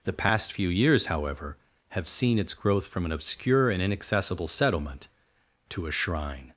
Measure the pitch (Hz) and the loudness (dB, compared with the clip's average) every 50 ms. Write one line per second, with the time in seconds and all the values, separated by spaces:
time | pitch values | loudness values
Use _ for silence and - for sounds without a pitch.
0 | _ 95 - - - 113 110 107 - - - - 98 90 87 95 120 156 151 117 | _ -4 -4 0 2 2 2 2 0 -4 -4 -2 0 2 2 4 4 6 4 4
1 | - - 87 78 73 71 69 - 73 73 71 _ _ _ _ _ _ _ - 95 | 2 0 -2 -2 -2 -4 -6 -6 -8 -12 -12 _ _ _ _ _ _ _ -6 -4
2 | 87 - - - 127 123 117 107 92 78 - - - 104 101 98 - - - 95 | -4 -4 -4 0 2 2 2 2 0 -2 -6 0 2 2 2 2 0 -2 -6 -4
3 | 87 82 80 76 - - - - - 127 127 135 131 120 98 90 92 98 101 95 | -2 -2 -2 -2 -4 -6 -6 -2 0 2 4 4 4 4 2 2 0 0 -2 -2
4 | - - 107 101 95 - 90 82 85 80 - - 143 135 95 80 73 71 67 69 | -2 0 0 0 2 0 -4 -4 -4 -6 0 0 2 2 2 0 -4 -6 -10 -12
5 | - _ _ _ _ _ _ _ _ _ _ _ _ _ - 98 85 78 76 - | -16 _ _ _ _ _ _ _ _ _ _ _ _ _ -8 -6 -6 -4 -4 -2
6 | - 98 85 76 76 71 69 67 65 - - | -2 -2 -2 -2 -4 -6 -8 -10 -12 -16 -20